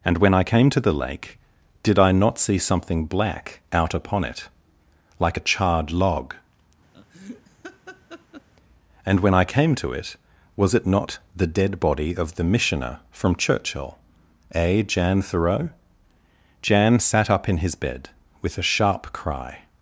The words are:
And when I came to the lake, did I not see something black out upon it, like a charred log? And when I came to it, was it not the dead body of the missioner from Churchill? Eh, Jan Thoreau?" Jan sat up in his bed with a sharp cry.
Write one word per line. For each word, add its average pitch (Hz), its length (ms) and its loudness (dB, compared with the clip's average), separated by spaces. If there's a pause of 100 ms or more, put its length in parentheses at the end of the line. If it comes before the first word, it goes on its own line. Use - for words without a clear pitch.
And 85 140 2
when 95 160 6
I 92 100 4
came 120 280 4
to 139 80 0
the 107 140 2
lake, 69 440 -6 (460)
did 101 160 4
I 95 120 8
not 98 280 2
see 101 180 0
something 85 480 -2
black 92 560 -6 (100)
out 82 220 0
upon 87 300 -4
it, 60 240 -12 (720)
like 85 180 0
a 82 60 -4
charred 82 500 0
log? 85 440 -2 (2750)
And 95 140 2
when 95 140 4
I 92 100 6
came 147 320 0
to 64 160 -6
it, - 240 -10 (380)
was 98 200 0
it 110 120 0
not 95 320 -2 (160)
the 92 120 -2
dead 95 340 -2
body 78 360 0
of 82 180 -6
the 85 100 -4
missioner 76 540 -2 (120)
from 90 240 0
Churchill? - 640 -4 (560)
Eh, 87 280 2
Jan 95 400 0
Thoreau?" 95 480 -2 (880)
Jan 107 380 4
sat 107 320 0
up - 180 0
in 90 100 0
his 85 160 -2
bed 65 360 -8 (320)
with - 160 -4
a - 100 -4
sharp - 440 0
cry. 65 500 -8 (200)